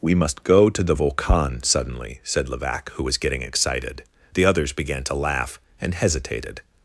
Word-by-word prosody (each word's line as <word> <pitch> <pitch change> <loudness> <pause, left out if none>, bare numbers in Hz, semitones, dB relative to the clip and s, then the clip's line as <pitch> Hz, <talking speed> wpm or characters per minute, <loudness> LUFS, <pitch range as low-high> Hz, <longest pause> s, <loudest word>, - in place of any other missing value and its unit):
"We 85 +2 +3
must 80 -3 0
go 100 +3 +7
to 100 - -1
the 90 - +2
Volcan!" 70 -3 0
suddenly - - 0
said - - -1
Levaque, - - -5
who - - -6
was 65 - 0
getting 65 -2 -2
excited. 60 - -1 0.3
The 95 0 +3
others 80 -7 +3
began 70 -3 -5
to 70 - -2
laugh, 70 -3 -2 0.2
and 90 - -3
hesitated. 90 - -3
75 Hz, 175 wpm, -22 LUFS, 65-90 Hz, 0.3 s, go